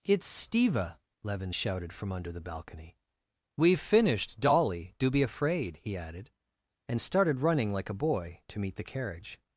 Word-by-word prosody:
"It's 200 -2 +3
Stiva!" 230 - +3 0.2
Levin 100 -3 -6
shouted 90 -1 -2
from 95 0 -7
under 90 -2 -7
the 85 - -10
balcony. 80 -1 -13 0.6
"We've 170 +4 +5
finished, 210 - +3
Dolly, 85 +3 +2
do 130 0 +1
be 140 +1 +4
afraid!" 145 - -2
he 100 -3 -6
added, 85 +2 -12 0.6
and 115 -1 -2
started 165 -9 +2
running 145 -10 +2
like 95 +1 -5
a - - -4
boy 95 - -3
to - - -9
meet 95 -2 -5
the - - -8
carriage. 110 -8 -8
100 Hz, 165 wpm, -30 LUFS, 90-145 Hz, 0.6 s, We've